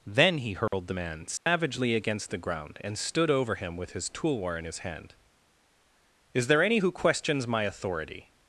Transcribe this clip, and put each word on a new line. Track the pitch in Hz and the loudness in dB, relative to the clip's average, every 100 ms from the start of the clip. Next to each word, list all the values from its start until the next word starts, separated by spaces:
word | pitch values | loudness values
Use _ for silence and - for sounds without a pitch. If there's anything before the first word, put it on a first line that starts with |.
Then | - 107 175 160 | 0 6 6 6
he | 117 | -2
hurled | 92 113 95 87 | 0 0 0 -2
the | |
man | 92 85 78 82 | -4 -4 -6 -8
savagely | - 165 170 160 120 127 | -4 0 2 0 0 2
against | 113 107 104 - | 2 0 -4 -4
the | 95 | -6
ground | 90 82 76 - | -4 -6 -8 -10
and | 101 107 | -8 -6
stood | - 160 160 | -2 0 2
over | 135 117 | 2 0
him | 98 92 87 | -2 -4 -6
with | 90 | -6
his | 95 - | -6 -8
tulwar | - 160 127 90 85 | -4 -2 0 -2 -4
in | |
his | 82 - | -6 -8
hand. | 98 78 - - _ _ _ _ _ _ _ _ _ _ _ | -8 -10 -14 -20 _ _ _ _ _ _ _ _ _ _ _
'Is | 131 120 | -2 4
there | 151 | 4
any | 190 226 | 6 4
who | 180 | 2
questions | - 170 147 - 143 120 | 4 2 4 0 0 0
my | 113 | 0
authority?' | 101 - 101 85 76 90 - _ | 0 -2 -4 -4 -6 -12 -16 _